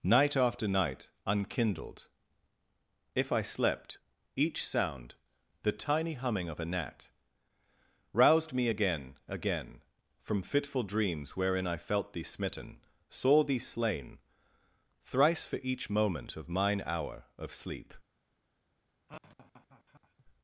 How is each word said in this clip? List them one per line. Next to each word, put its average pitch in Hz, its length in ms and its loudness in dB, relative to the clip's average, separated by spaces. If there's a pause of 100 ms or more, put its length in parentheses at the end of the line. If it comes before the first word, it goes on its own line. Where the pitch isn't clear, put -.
Night 131 320 4
after 123 320 2
night 92 440 0 (160)
unkindled. 101 800 -2 (1040)
If 135 180 0
I 113 120 2
slept. - 560 0 (360)
Each 151 320 0
sound, 76 460 -2 (480)
the 104 120 2
tiny 160 400 -2
humming 117 360 0
of 78 100 -6
a 85 60 -2
gnat. 85 460 -6 (1000)
Roused 151 400 6
me 123 160 2
again, 90 480 0 (120)
again, 80 540 -4 (380)
from 101 220 -2
fitful 139 420 0
dreams 92 520 -2
Wherein 92 300 0
I 87 100 0
felt 101 380 -4
thee 82 100 -6
smitten, 60 540 -6 (320)
saw 147 340 4
thee 135 140 0
slain. 78 640 -2 (840)
Thrice 151 400 2
for - 180 -4
each 127 280 -4
moment 98 460 0
of 76 120 -10
mine 98 380 0
hour 71 380 -4 (140)
of - 140 -8
sleep. - 420 -6 (2500)